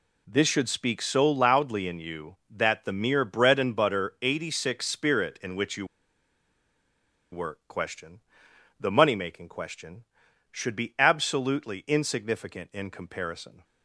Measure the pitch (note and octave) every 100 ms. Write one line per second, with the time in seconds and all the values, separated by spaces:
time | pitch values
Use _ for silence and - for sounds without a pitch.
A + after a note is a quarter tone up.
0 | _ _ - A#2 D3+ - A#2+ - B2 A2
1 | - C3+ D3 C#3 A#2+ C3+ C#3 G#2+ F#2 E2+
2 | E2 D#2+ D2+ F#2+ _ G#2+ A2 A2 - G2
3 | A#2 C#3 A2+ A2+ B2 C#3 B2+ A2 G#2 G2
4 | F#2+ _ B2+ D3+ E3 - C3 A#2 - -
5 | D3+ B2+ E2+ - F#2+ F#2 G2 - F#2+ _
6 | _ _ _ _ _ _ _ _ _ _
7 | _ _ _ F2 E2+ - _ F#2+ E2 -
8 | E2 F2+ _ _ _ _ _ _ G2+ G#2+
9 | D#3 G#2+ F2 - E2+ - E2 - E2 F#2
10 | _ _ _ _ _ - C3 G#2 A#2 -
11 | C#3+ D#3+ - C#3+ C3 C3+ A2+ F#2+ - D3+
12 | D3 B2 G#2 G#2+ F#2+ F#2+ E2+ G2+ G2 -
13 | F2 - E2+ E2 - - _ _